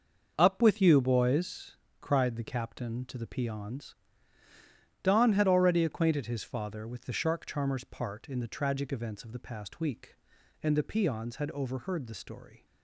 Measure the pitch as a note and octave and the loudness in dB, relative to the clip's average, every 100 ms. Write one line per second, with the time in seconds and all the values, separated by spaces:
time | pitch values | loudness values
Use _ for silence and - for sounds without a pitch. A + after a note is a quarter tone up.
0 | _ _ _ - F#3 - A3+ - F#3+ D3 | _ _ _ 4 4 6 4 6 8 8
1 | B2+ B2+ B2 D3 F3+ - - _ _ _ | 6 4 4 2 -2 -10 -18 _ _ _
2 | - C#3 B2+ A#2 A2+ B2+ A2+ - A#2+ A#2 | 0 2 2 -2 -6 -6 -6 -6 -6 -4
3 | B2+ B2 A2+ - A#2 G#2+ G#2 C3 - _ | -6 -8 -6 -4 -4 -4 -6 -8 -12 _
4 | _ _ _ _ _ - - _ _ _ | _ _ _ _ _ -20 -20 _ _ _
5 | F#3+ G#3 A#3+ G3+ G3 F#3 F3+ E3+ E3 - | 2 4 4 4 4 4 4 4 0 2
6 | E3 D3 A2+ A#2+ - A#2 G#2+ G#2+ A2 B2 | 2 2 -2 -6 -6 -6 -6 -8 -10 -8
7 | - A2+ D#3+ E3 - D3 C#3 C3+ - - | -6 -2 -2 -2 -4 -2 -2 -2 -6 -8
8 | A2+ G#2 - B2+ A#2+ - C#3+ C#3 C3+ B2 | -6 -6 -6 -6 -4 -4 -2 -2 -4 -4
9 | A#2 G#2 A2 A#2 - A2+ G#2 - E3 A2+ | -6 -8 -10 -12 -10 -10 -10 -4 -4 -4
10 | - _ _ _ _ _ D#3 D3 D3 A3 | -14 _ _ _ _ _ 0 0 0 0
11 | F#3 A2 A#2 - D3 C#3+ C3 C3 - F3 | 0 0 -6 -6 -6 -4 -4 -4 -4 -6
12 | A#2 A2 - A2 F#2+ A2+ _ _ | -6 -12 -12 -14 -16 -20 _ _